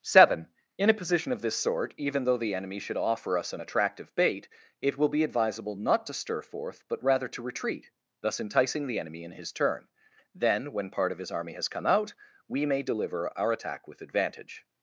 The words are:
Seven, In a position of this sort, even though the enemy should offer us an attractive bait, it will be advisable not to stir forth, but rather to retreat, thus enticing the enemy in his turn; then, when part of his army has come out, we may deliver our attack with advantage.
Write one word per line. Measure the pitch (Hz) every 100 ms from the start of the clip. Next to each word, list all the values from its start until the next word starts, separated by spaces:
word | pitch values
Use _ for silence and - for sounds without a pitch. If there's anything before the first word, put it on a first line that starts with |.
Seven, | - 190 180 87 82 _ _ -
In | 208
a |
position | 214 165 170 143
of | 117
this | 113
sort, | - 117 82 104
even | - 143 135
though | 127 123
the | 113
enemy | 95 95 98
should | - 98
offer | 101 113 101 90
us | -
an | 87
attractive | 82 117 104 - 80
bait, | - 175 98 - - - _
it | 139 135
will | 147
be | 151
advisable | 151 117 113 107 104
not | 101 117 - -
to |
stir | - - 82
forth, | - 80 85 - _
but | 113
rather | 127 131 127
to | -
retreat, | 123 - 240 - - _ _ _
thus | 107 -
enticing | 107 139 131 156 139
the | 107
enemy | 80 82
in | 85
his | 90 85
turn; | - 139 73 _ _ _ _ _
then, | 180 117 104 143
when | 107 95
part | - 92
of | 90
his | 87
army | 87 85
has | 82 -
come | 87
out, | 95 202 208 - - _ _
we | 131
may | 147 139
deliver | 131 110 90 87 87 -
our | 107
attack | 113 82 71 -
with | -
advantage. | 71 101 90 - - - _ _